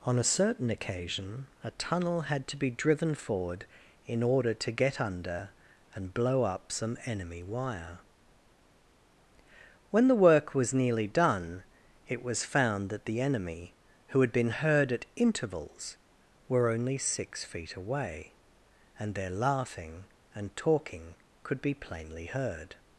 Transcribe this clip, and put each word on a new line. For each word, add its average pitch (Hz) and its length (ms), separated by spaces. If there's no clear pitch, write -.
On 123 140
a 120 60
certain 185 480
occasion 98 720
a - 80
tunnel 175 500
had 139 260
to 143 100
be 139 140
driven 156 420
forward 92 540
in 117 180
order 120 320
to - 160
get 127 280
under 90 520
and 92 200
blow 127 280
up 95 320
some 113 320
enemy 87 400
wire. 95 560
When 233 180
the 262 80
work 165 380
was 127 180
nearly 123 340
done, 95 580
it 123 160
was 120 220
found 107 440
that 104 140
the 113 160
enemy, 90 540
who 135 140
had 120 100
been 117 300
heard 147 320
at - 120
intervals, - 800
were 123 220
only 120 280
six - 460
feet - 320
away, 95 600
and 107 180
their 95 160
laughing 98 760
and 101 220
talking 87 600
could 131 160
be 143 140
plainly 82 540
heard. 92 480